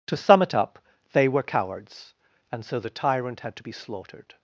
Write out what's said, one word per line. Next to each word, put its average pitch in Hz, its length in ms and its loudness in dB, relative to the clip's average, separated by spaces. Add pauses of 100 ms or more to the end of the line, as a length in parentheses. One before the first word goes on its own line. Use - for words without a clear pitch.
To 156 100 -4
sum 196 240 8
it 180 120 0
up, - 260 -2 (340)
they 139 140 4
were 135 160 0
cowards, 101 680 -6 (380)
and 113 140 -10
so 127 140 -6
the 110 100 -8
tyrant 127 520 -4
had 110 160 -12
to 113 60 -20
be 113 100 -14
slaughtered. - 720 -16